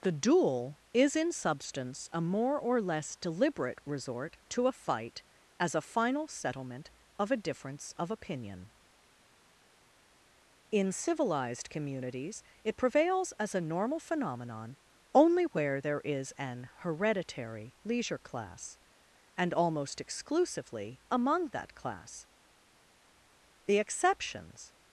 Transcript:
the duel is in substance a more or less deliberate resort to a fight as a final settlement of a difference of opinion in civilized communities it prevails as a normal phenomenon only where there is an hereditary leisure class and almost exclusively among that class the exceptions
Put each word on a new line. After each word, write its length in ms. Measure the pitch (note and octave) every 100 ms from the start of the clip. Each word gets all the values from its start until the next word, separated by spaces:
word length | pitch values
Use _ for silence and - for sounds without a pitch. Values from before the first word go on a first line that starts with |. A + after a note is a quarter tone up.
the 100 | F#3+
duel 680 | D3+ G#3 F4+ A3+ B2+ B2+ D3+ -
is 200 | A#3 C#4+
in 160 | D#4 E4
substance 760 | - F3 D3 - - B2+ C3+ -
a 100 | E3
more 380 | E3+ G3 B3 D4
or 220 | A#3 B3
less 340 | F#3 D#3 -
deliberate 640 | - F3 E3 D4 C#4 B2+ -
resort 520 | - C#3+ C#3 A#2+ D3+ - _
to 180 | - B3+
a 60 |
fight 520 | - - A#2+ A#2 - - - _ _
as 160 | F3
a 60 | D#3+
final 440 | - A#3 A#3 C#4
settlement 640 | D#4 - C3+ C3+ B2+ B2 - - _ -
of 120 | G#3
a 60 | B3+
difference 560 | E3 C3 C3+ C#3+ - -
of 120 | E3+
opinion 640 | A3 - C#3 G#2+ F#2+ F#2+ - _ _ _ _ _ _ _ _ _ _ _ _ _ _ _ _ _ _ _
in 220 | G#3 G3
civilized 760 | - - E4 B3+ D3 B2 B2 -
communities 720 | D#3+ C#3+ C3+ B2+ B2+ D3+ - - -
it 140 | G#3+ -
prevails 560 | B3+ D4 E4+ F#4+ F#4 -
as 160 | G#3+
a 60 | F#3+
normal 400 | D#3+ E3+ A3+ D#4
phenomenon 760 | - D#4+ G3 B2 A#2+ A2 A2+ C3+ _ _ _
only 300 | B3+ E4 F4
where 380 | E4+ F3 C#3+ C#3
there 240 | D3 D3
is 300 | - C#3 C3+ -
an 320 | C3+ B2 B2 -
hereditary 1000 | F3 D#3 G#3+ G3+ - - A2+ A2+ A2+ -
leisure 360 | G3+ A#3+ A3 C#3+
class 580 | - B2 G2 F#2 - - - - _ - -
and 200 | - F3
almost 440 | C#3+ E3+ D#3 C#3 -
exclusively 1000 | - - - D#4 F4+ - - A2+ G2+ C3 -
among 360 | B3 B3+ E4+ D#4+
that 260 | - -
class 540 | - B2+ F#2+ - - - _ _ _ _ _ _ _ _ _ _ _ _ _
the 140 | - G3+
exceptions 960 | G#3+ - F4+ G4+ - - E2+ - - _ _